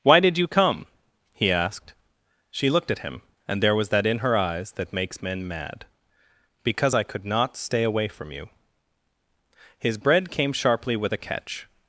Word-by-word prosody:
"Why 150 +5 +10
did 180 -1 +4
you 175 0 +3
come?" 190 +2 +3 0.5
he 100 - +2
asked. 90 +2 -2 0.6
She 135 - 0
looked 170 +4 +1
at - - -3
him, - - -9 0.3
and 100 0 -3
there 105 -1 +5
was 105 -2 0
that 105 0 +2
in 115 +2 +1
her 125 -1 +2
eyes 90 -3 -2
that - - -7
makes 95 -1 -4
men 95 -1 -5
mad. 80 -4 -9 0.8
"Because - - +1
I - - +3
could 100 - -10
not 120 +5 0
stay 115 -2 -1
away 110 -1 0
from 75 -6 -14
you." 70 - -12 1.3
His 115 -2 -2
bread 175 - +3
came 140 -3 0
sharply 120 -2 +1
with 105 -2 -3
a - - -1
catch. - - -8
110 Hz, 180 wpm, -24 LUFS, 95-135 Hz, 1.3 s, Why